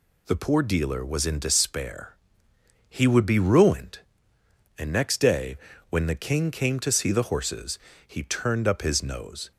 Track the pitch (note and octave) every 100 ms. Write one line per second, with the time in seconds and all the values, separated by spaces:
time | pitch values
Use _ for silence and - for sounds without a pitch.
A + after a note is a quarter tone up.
0 | _ _ - F2 - D3+ B2+ F2+ C#2+ C2
1 | C2 D2+ D#2 D2 D2+ - - D2 B1+ -
2 | - _ _ _ _ _ _ _ _ -
3 | B2+ A#2+ G#2 G#2+ F#2 C3+ G3+ F#2 - -
4 | _ _ _ _ _ _ _ - D2+ F#2+
5 | C3+ - C3 D2+ C2 C2+ - - _ F2
6 | E2 D#2 - D3 D#3+ - C3 C3 C#3 B2+
7 | - G#2 A#2 C#2+ - - C2+ - - -
8 | _ - D2+ - A#2+ A#2 G#2+ G2 D#2 C#2+
9 | C2+ B1 G1+ - -